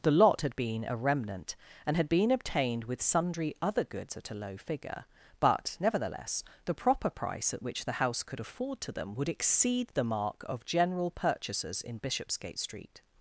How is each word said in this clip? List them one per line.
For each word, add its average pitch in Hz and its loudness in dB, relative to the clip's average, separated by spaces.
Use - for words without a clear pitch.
The 156 6
lot 180 8
had 131 -2
been 113 -2
a 120 -2
remnant, 113 -2
and 156 2
had 160 2
been 196 4
obtained 127 0
with 123 -4
sundry 165 0
other 208 0
goods 98 -6
at - -10
a 110 -6
low 101 -6
figure. - -6
But, - 4
nevertheless, 165 -2
the - -2
proper - 2
price - -4
at - -6
which - -6
the 123 -2
house 123 2
could - -8
afford 262 -6
to - -6
them 98 -6
would 139 0
exceed - 0
the 127 2
mark 107 -2
of - -6
general 175 2
purchasers - -2
in 117 -8
Bishopsgate - -6
Street. - -10